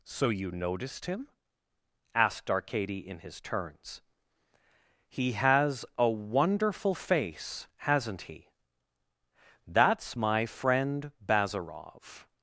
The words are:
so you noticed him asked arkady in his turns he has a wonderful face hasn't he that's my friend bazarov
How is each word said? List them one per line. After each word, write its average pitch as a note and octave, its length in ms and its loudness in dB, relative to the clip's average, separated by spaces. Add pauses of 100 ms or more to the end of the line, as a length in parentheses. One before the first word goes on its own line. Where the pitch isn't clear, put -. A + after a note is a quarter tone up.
so - 260 0
you F#2+ 220 -2
noticed F2+ 540 -4
him G#3+ 240 -6 (840)
asked A2+ 340 2
arkady G2 580 -2
in F#2 120 -10
his E2+ 200 -14
turns - 600 -8 (1040)
he B2+ 260 -2
has C3+ 520 2 (120)
a A#2+ 120 6
wonderful E3+ 880 0
face - 720 -4 (100)
hasn't A#2+ 460 0
he - 260 -16 (1160)
that's B2+ 500 4
my A2 320 2
friend C#3 640 0 (100)
bazarov F#2+ 1080 -2 (140)